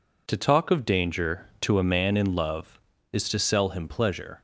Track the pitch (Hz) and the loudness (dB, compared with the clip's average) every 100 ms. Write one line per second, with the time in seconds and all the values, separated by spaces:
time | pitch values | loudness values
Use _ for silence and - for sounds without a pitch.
0 | _ _ - 113 - 147 165 175 113 95 | _ _ -6 -2 4 4 4 0 2 2
1 | 87 82 82 85 - _ - 101 90 90 | 2 -2 -4 -4 -10 _ 0 2 4 2
2 | 95 101 98 90 78 80 - - _ _ | 2 2 0 0 -2 -4 -10 -20 _ _
3 | _ 107 - 101 - 104 98 90 80 - | _ -6 -4 -4 0 0 0 -4 -8 -2
4 | 110 90 85 85 | -2 -2 -12 -16